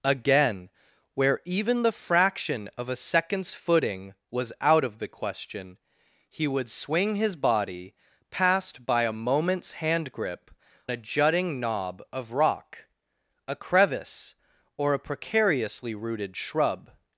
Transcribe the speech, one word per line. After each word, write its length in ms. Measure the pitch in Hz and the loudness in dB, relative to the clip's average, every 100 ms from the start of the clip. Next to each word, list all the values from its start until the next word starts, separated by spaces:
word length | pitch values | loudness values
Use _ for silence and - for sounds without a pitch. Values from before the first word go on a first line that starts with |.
Again, 640 | 135 139 135 139 135 95 90 _ _ _ _ | 0 0 4 4 4 0 -10 _ _ _ _
where 280 | - 135 135 | 0 2 2
even 380 | - 180 214 240 | -2 -2 0 2
the 80 | 233 | 0
fraction 760 | - - 175 190 - - 120 101 - | -2 2 4 4 0 -4 -4 -4 -8
of 120 | 123 | -6
a 60 | |
second's 580 | 127 - 170 - 190 185 | -2 2 2 0 -4 -2
footing 600 | - - 165 123 95 98 - _ | -4 2 2 2 -4 -10 -18 _
was 220 | 123 117 - | -4 -4 0
out 220 | 139 160 | 4 4
of 140 | 131 110 | 2 -4
the 100 | 104 | -10
question, 680 | - 104 92 - 101 92 92 _ _ _ _ _ | -6 -6 -6 -8 -8 -10 -16 _ _ _ _ _
he 180 | - 151 | -4 -2
would 220 | 135 120 | 0 0
swing 460 | - - 165 208 | 0 2 0 0
his 200 | 202 214 | 0 -2
body 580 | 165 135 110 98 90 90 _ _ _ _ | 2 2 2 0 -6 -12 _ _ _ _
past 540 | - 185 190 - - | 0 2 2 0 -6
by 180 | 120 120 | 0 2
a 80 | 117 | 2
moment's 640 | 110 117 143 175 185 - | 0 0 2 2 0 -2
hand 380 | - 160 165 147 | -4 -2 -2 -4
grip 380 | - 98 87 _ - _ _ - | -4 -4 -6 _ -20 _ _ -8
a 60 | 120 | -8
jutting 640 | 110 143 147 170 185 135 | -4 2 2 2 -2 -4
knob 420 | 120 107 92 92 - | -2 -2 -4 -8 -10
of 200 | 131 113 | -10 -6
rock, 540 | 123 151 85 _ - _ _ _ _ _ _ - | 2 2 0 _ -20 _ _ _ _ _ _ -10
a 100 | 139 | -10
crevice, 800 | - 180 190 120 82 - - - _ _ _ - | 2 4 4 2 -2 -4 -4 -10 _ _ _ -2
or 160 | 143 | 0
a 40 | 139 | 0
precariously 960 | - 143 - 220 208 139 107 - 120 | -4 -10 -2 2 2 2 0 -2 -4
rooted 420 | 104 113 110 98 92 | -6 -6 -4 -6 -6
shrub. 540 | - 156 135 92 92 _ _ | -4 0 0 -2 -12 _ _